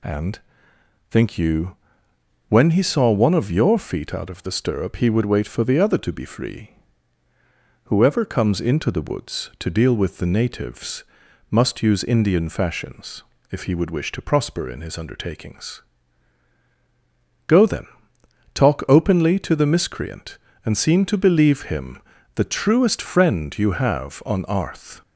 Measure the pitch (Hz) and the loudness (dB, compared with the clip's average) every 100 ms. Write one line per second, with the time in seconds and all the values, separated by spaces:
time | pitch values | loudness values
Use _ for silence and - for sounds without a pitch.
0 | - 73 82 - _ _ _ _ _ _ | -6 -6 -6 -8 _ _ _ _ _ _
1 | _ 113 113 - 80 80 92 - _ _ | _ 2 2 0 0 0 -4 -10 _ _
2 | _ _ _ _ _ 107 160 170 185 151 | _ _ _ _ _ 4 4 2 0 2
3 | 123 101 127 175 104 87 147 226 - 80 | 2 4 4 2 0 2 2 2 -2 -6
4 | 76 87 87 87 95 - - 69 90 - | -6 -8 -10 -10 -10 -6 -4 -4 -6 0
5 | 120 110 104 104 104 - 117 139 214 - | 2 2 2 2 0 -2 0 2 2 0
6 | - 80 - - - - 107 _ _ _ | -2 -8 -12 -10 -10 -10 -18 _ _ _
7 | _ _ _ _ _ _ _ _ _ 101 | _ _ _ _ _ _ _ _ _ 2
8 | 127 233 220 - 107 95 117 151 - 87 | 4 2 -2 0 0 0 0 0 0 -4
9 | 73 - - - - - 95 87 127 117 | -6 -10 -10 -12 -12 -8 -4 2 2 2
10 | 95 - 87 98 123 - 62 60 - - | -2 -2 -2 0 -2 -4 -12 -10 -14 -14
11 | - _ _ _ _ 107 127 - 110 98 | -16 _ _ _ _ 2 2 0 0 0
12 | - 117 104 90 82 - 90 - 73 - | 2 2 2 0 -2 -2 -4 -4 -12 -16
13 | - - _ _ _ 92 - 85 82 78 | -18 -20 _ _ _ -8 -4 -4 -2 -4
14 | - - - 143 - - 67 62 82 - | -8 -10 -2 -2 -2 -8 -8 -10 -12 -10
15 | 82 - 87 78 82 - - - _ _ | -12 -10 -10 -12 -16 -16 -16 -18 _ _
16 | _ _ _ _ _ _ _ _ _ _ | _ _ _ _ _ _ _ _ _ _
17 | _ _ _ _ - 165 220 69 - _ | _ _ _ _ 2 4 4 0 -8 _
18 | _ _ _ _ _ - 139 143 - 143 | _ _ _ _ _ 4 4 4 4 4
19 | 160 175 160 190 - 156 147 170 - - | 6 2 2 0 0 0 2 2 -2 -8
20 | - 50 - - _ _ - 104 - 175 | -10 -10 -18 -20 _ _ -4 0 2 2
21 | 190 202 190 165 151 139 - 78 64 62 | 2 2 4 6 4 4 -2 -6 -6 -16
22 | _ _ _ - 101 - - 233 247 - | _ _ _ -4 -4 -2 0 2 2 -2
23 | - 180 180 87 76 - 104 85 127 73 | -2 2 2 2 -4 -2 -2 0 -2 -2
24 | 69 - - 98 - 101 78 - - - | -6 -12 -4 -4 -2 -4 -4 -10 -20 -20
25 | _ | _